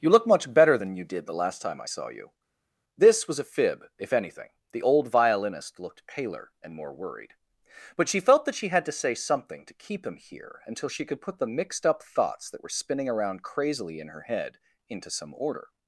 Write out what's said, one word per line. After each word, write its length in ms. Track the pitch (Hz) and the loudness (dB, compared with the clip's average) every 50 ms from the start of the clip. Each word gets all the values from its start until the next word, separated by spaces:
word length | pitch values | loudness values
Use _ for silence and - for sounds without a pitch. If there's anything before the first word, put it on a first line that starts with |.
You 80 | 151 160 | 6 8
look 160 | 196 226 226 | 6 6 8
much 260 | 233 202 170 - 131 | 6 4 4 4 4
better 280 | 113 156 160 156 139 | 8 8 8 8 8
than 180 | 113 98 95 95 | 4 2 -4 -6
you 80 | 90 90 | -8 -8
did 220 | - 92 87 76 | -6 -6 -6 -6
the 80 | 80 82 | -6 -4
last 280 | 85 87 92 92 - | -2 -2 -2 -2 -4
time 200 | - 92 78 - | -6 -6 -6 -6
I 60 | 57 | -10
saw 240 | - - - 65 60 | -10 -10 -8 -8 -10
you." 240 | 58 52 50 - _ _ _ _ _ _ _ _ _ _ _ _ _ | -10 -14 -18 -18 _ _ _ _ _ _ _ _ _ _ _ _ _
This 300 | - 180 226 220 220 - | 8 8 8 8 8 -2
was 140 | - 151 139 | -6 -6 -6
a 40 | 135 | -6
fib 420 | - - - 127 90 71 - - - _ _ | -4 0 2 2 2 2 -2 -12 -20 _ _
if 140 | 98 - | -4 -2
anything 380 | 131 120 98 80 - - - _ _ _ _ _ | 0 0 0 -2 -12 -16 -20 _ _ _ _ _
the 120 | - 117 | -10 -2
old 260 | - 123 143 151 131 120 | 2 4 4 4 2 4
violinist 720 | 110 120 117 117 107 98 101 104 92 73 - - _ - | 4 4 4 4 2 2 -2 -4 -6 -8 -14 -16 _ -14
looked 260 | 90 85 _ - _ | -14 -14 _ -16 _
paler 460 | - - 143 135 107 85 53 - _ _ _ | -12 -10 -8 -8 -8 -8 -10 -14 _ _ _
and 140 | - 80 82 | -18 -16 -14
more 180 | 78 76 73 69 | -12 -12 -12 -12
worried 380 | 69 92 85 60 53 55 _ _ _ _ _ _ _ _ _ - - - - _ | -12 -12 -12 -12 -14 -18 _ _ _ _ _ _ _ _ _ -20 -20 -20 -12 _
but 120 | - 165 - | -2 -2 0
she 200 | - 190 - - | 0 2 6 6
felt 160 | 269 302 294 | 6 6 4
that 100 | 285 233 | -2 -6
she 140 | - 220 185 | -4 -6 0
had 160 | 180 180 160 | 0 0 0
to 160 | 156 - - | -2 -8 -2
say 140 | - 135 117 | -2 -2 -2
something 520 | - - - 151 131 - _ 80 71 73 | -4 -2 -2 -2 -2 -2 _ -16 -16 -16
to 180 | - - _ - | -20 -20 _ -12
keep 220 | - - - - | -10 -10 -8 -8
him 100 | 110 85 | -10 -12
here 440 | 71 _ - - 65 - - - - _ | -12 _ -20 -20 -18 -18 -20 -20 -20 _
until 240 | - 117 - - 135 | -14 -10 -8 -8 -8
she 160 | - - 147 | -6 -8 -8
could 160 | - 147 - | -8 -8 -8
put 180 | - - 185 _ | -8 -12 -6 _
the 160 | 135 113 113 | -6 -4 -2
mixed 300 | 147 - - - - - | -6 -6 -6 -8 -2 0
up 200 | 160 156 - - | 0 0 0 -6
thoughts 460 | - - - 107 71 52 _ - - | -4 0 0 0 0 -2 _ -14 -16
that 120 | - - | -16 -14
were 180 | - - - - | -12 -8 -8 -8
spinning 280 | - - - - 135 127 | -6 -6 -6 -4 -2 -2
around 340 | 117 107 104 98 95 90 | -2 -2 -2 -2 -4 -8
crazily 560 | - - - 147 143 147 151 127 101 85 80 78 | -12 -6 -4 -2 -2 -2 -2 -4 -6 -8 -8 -12
in 80 | 78 | -12
her 200 | 78 78 78 76 - | -14 -16 -16 -8 -6
head 280 | 117 98 76 - _ _ _ _ _ _ _ _ | -4 -4 -4 -6 _ _ _ _ _ _ _ _
into 220 | 113 90 - - | -12 -12 -10 -10
some 240 | - - - 76 - | -10 -10 -10 -12 -10
order. 340 | - 131 151 117 - - _ _ _ _ | -6 -6 -6 -6 -8 -12 _ _ _ _